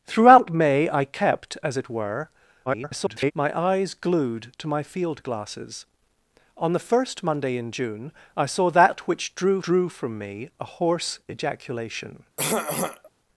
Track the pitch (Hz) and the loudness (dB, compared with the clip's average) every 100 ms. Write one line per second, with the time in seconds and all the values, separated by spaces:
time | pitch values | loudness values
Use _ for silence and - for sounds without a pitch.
0 | - - 233 254 208 165 156 139 165 147 | -2 6 10 10 8 2 4 4 2 0
1 | 139 - 196 - - - 160 131 - 113 | -2 0 0 0 -4 -8 -6 -6 -6 -6
2 | 104 113 156 _ _ _ 127 113 143 - | -4 -6 -8 _ _ _ -6 -4 -6 -6
3 | 196 - 135 - 147 165 180 190 190 - | -6 -2 -2 0 -2 0 0 0 -2 -4
4 | - 175 131 113 113 - 160 147 143 190 | -2 0 0 -4 -12 -12 -4 -4 -4 -6
5 | 175 143 - 110 104 - 117 - - _ | -4 -6 -6 -8 -8 -12 -14 -16 -20 _
6 | _ _ _ _ _ - 165 170 - 240 | _ _ _ _ _ -4 -2 -2 2 0
7 | 262 - 175 147 135 123 117 107 123 107 | 0 -4 -4 -2 -2 -4 -6 -6 -6 -6
8 | 139 - - - 143 - 180 165 185 - | -14 -18 -10 -4 -2 0 4 8 6 6
9 | - 170 - - 180 196 170 180 175 - | -4 -4 -6 -2 0 0 2 0 0 -6
10 | 123 110 104 101 123 _ - - 170 170 | -8 -8 -10 -10 -12 _ -12 -2 0 0
11 | - - - 147 147 - - 117 113 - | -4 -10 -14 -6 -6 -6 -8 -8 -8 -10
12 | 107 - _ - - 208 156 147 170 - | -12 -16 _ -8 -4 -2 -4 -6 -6 -8
13 | - _ _ | -20 _ _